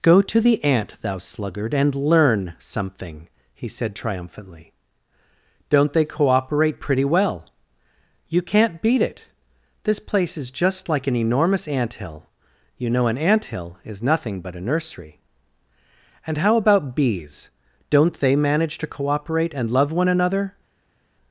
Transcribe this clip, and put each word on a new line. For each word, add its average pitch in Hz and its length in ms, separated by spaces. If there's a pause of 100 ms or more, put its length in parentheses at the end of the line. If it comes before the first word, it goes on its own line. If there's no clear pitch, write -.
"'Go 175 180
to 220 200
the 240 220
ant, 127 380
thou 98 160
sluggard' 101 580
and 143 180
learn 139 640
something," 87 720 (260)
he - 140
said 107 260
triumphantly. 92 800 (960)
"Don't 143 240
they 160 120
cooperate 143 760
pretty 135 260
well? 143 400 (800)
You 175 140
can't 202 400
beat 240 200
it. - 260 (560)
This 214 160
place - 380
is 127 120
just 185 400
like 143 160
an 123 100
enormous 131 520
anthill 113 600 (500)
you 120 120
know 123 160
an 117 120
anthill 139 680
is 101 160
nothing 117 400
but 87 140
a 87 60
nursery. 101 580 (1040)
And 151 140
how 208 180
about 190 380
bees? 101 560 (400)
Don't 156 280
they 135 160
manage 147 440
to 156 80
cooperate 156 680
and 127 160
love 139 220
one 175 160
another? 180 480 (760)